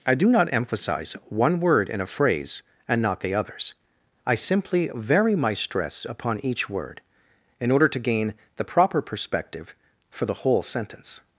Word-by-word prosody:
I 130 - +5
do 195 - +4
not 225 -8 +5
emphasize 120 -1 -2
one 150 +12 +2
word 175 -1 +4
in 105 - -4
a 95 - -4
phrase 70 -6 0 0.2
and 120 -1 +2
not 105 -4 -1
the 95 +1 -2
others. 105 -1 -2 0.5
I - - +3
simply 185 -2 +2
vary 205 - +3
my 135 - +1
stress 100 - -2
upon 115 -3 -4
each 125 -5 -1
word, 95 -4 -7 0.6
in 120 +1 0
order 140 +4 +7
to 135 - -4
gain 110 -3 -1 0.2
the - - -2
proper - - +3
perspective - - -6 0.4
for - - -4
the - - -2
whole - - +1
sentence. - - -5
120 Hz, 170 wpm, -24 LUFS, 110-170 Hz, 0.6 s, order